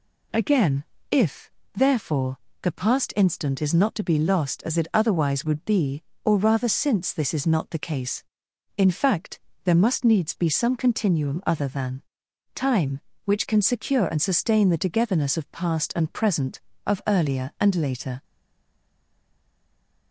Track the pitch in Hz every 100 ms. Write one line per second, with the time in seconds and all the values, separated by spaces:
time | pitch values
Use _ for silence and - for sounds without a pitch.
0 | _ _ _ 214 208 277 175 139 - -
1 | - 285 175 - - - - - 269 254
2 | - 143 131 131 - - 175 - 202 262
3 | - - 185 - 143 135 147 165 214 -
4 | 180 151 160 190 139 - - 160 160 -
5 | 220 170 143 139 156 151 - 208 139 139
6 | _ - - 202 214 220 240 - 294 208
7 | - - 143 151 160 160 - 160 - 143
8 | 123 - _ _ _ _ _ - 190 170
9 | 277 175 - - - - - 170 220 -
10 | 233 214 160 - 165 - 240 254 254 -
11 | 202 165 143 156 - 165 139 139 131 131
12 | _ _ _ _ _ - 269 233 139 139
13 | - - - 208 - 214 - 240 - 269
14 | 185 156 - 180 - 220 196 165 180 220
15 | 240 170 143 - - - 175 160 - 180
16 | 160 - 214 165 131 - - - - 202
17 | - 196 151 135 127 _ 208 180 147 127
18 | 131 127 _ _ _ _ _ _ _ _
19 | _ _ _ _ _ _ _ _ _ _
20 | _